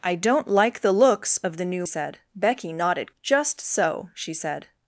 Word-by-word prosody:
I 180 Hz, -1 st, 0 dB
don't 240 Hz, -, +1 dB
like 205 Hz, +3 st, +3 dB
the 200 Hz, -, +3 dB
looks 210 Hz, +1 st, +4 dB
of 180 Hz, -3 st, -6 dB
the 180 Hz, -, -4 dB
new 180 Hz, 0 st, -4 dB
said." 155 Hz, -3 st, -6 dB
Becky 205 Hz, -3 st, -1 dB
nodded. 175 Hz, +2 st, -1 dB
"Just 290 Hz, +1 st, +1 dB
so," 185 Hz, -, -1 dB
she 165 Hz, -, -7 dB
said. 160 Hz, -2 st, -6 dB
185 Hz, 185 wpm, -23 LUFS, 175-230 Hz, -, looks